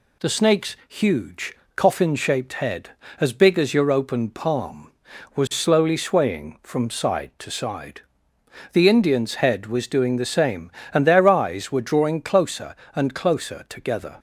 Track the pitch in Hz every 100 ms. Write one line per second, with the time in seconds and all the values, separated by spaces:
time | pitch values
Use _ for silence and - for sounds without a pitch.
0 | _ _ - - 214 196 - - _ -
1 | 214 139 82 87 - - _ - 196 -
2 | 170 139 - 135 127 - 127 85 - _
3 | - - 139 117 190 175 147 147 143 135
4 | 135 123 110 - 160 143 82 73 76 _
5 | _ - - - 139 - - 160 160 160
6 | - 185 131 80 76 - - - 113 -
7 | 113 82 71 _ - - 120 95 73 -
8 | _ _ _ _ _ - - 180 180 233
9 | 175 127 113 - 135 98 104 120 120 143
10 | 127 123 123 - 147 92 82 - - 151
11 | 143 180 190 180 101 92 - 135 113 151
12 | 151 160 - 196 170 - 76 - - -
13 | 139 131 185 147 - 80 - - - 107
14 | 82 -